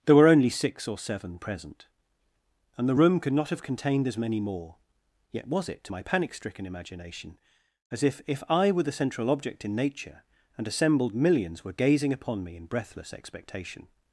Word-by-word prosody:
There 150 - +10
were 150 +2 +11
only 145 -6 +8
six 140 +2 -3
or 110 -3 -5
seven 95 -3 -8
present, - - -11 0.9
and 125 +2 -1
the 130 - +2
room 170 +6 +6
could 140 -4 -3
not 150 +1 +1
have 170 -2 -4
contained 140 0 -1
as 120 -3 -5
many 115 -1 -2
more; 90 -5 -7 0.6
yet - - -9
was - - -2
it, - - -11
to - - -11
my - - -8
panic - - -2
stricken 95 - -10
imagination, 90 -2 -13 0.5
as - - -6
if 140 -2 +1
if 145 -2 -4
I 190 +5 +5
were 175 -2 +1
the 145 -3 -4
central 130 -4 -2
object 145 -5 -3
in 105 0 -5
nature, 140 +3 -5 0.3
and 110 - -6
assembled 130 -1 +2
millions 115 - +1
were 95 - -9
gazing 140 +6 +2
upon 120 -6 -5
me 85 -1 -12
in 85 -1 -16
breathless - - -8
expectation. - - -13
130 Hz, 190 wpm, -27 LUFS, 100-145 Hz, 0.9 s, were